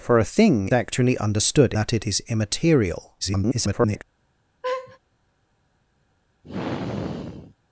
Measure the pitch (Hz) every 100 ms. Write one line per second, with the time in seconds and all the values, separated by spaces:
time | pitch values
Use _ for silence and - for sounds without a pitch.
0 | - 120 107 - 220 117 98 123 98 -
1 | 123 127 104 104 - - 120 107 107 113
2 | 113 - - 113 107 - 165 151 95 -
3 | - _ 98 101 104 117 104 - 117 101
4 | - _ _ _ _ _ 508 523 523 523
5 | _ _ _ _ _ _ _ _ _ _
6 | _ _ _ _ - - - - - -
7 | - - - - - _ _